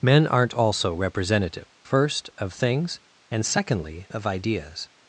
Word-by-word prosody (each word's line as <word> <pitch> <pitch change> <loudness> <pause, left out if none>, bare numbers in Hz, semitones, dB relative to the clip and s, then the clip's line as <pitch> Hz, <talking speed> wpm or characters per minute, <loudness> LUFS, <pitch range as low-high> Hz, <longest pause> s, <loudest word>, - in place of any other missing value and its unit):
Men 145 +4 +7
aren't 125 -4 +3
also 105 -6 +2
representative; 95 +1 -1 0.2
first, 140 +3 +1
of 100 -4 -6
things, 130 - -1 0.3
and 110 -1 -1
secondly, 90 - -1
of 110 -1 -8
ideas. 105 +2 -4
110 Hz, 130 wpm, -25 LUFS, 95-130 Hz, 0.3 s, Men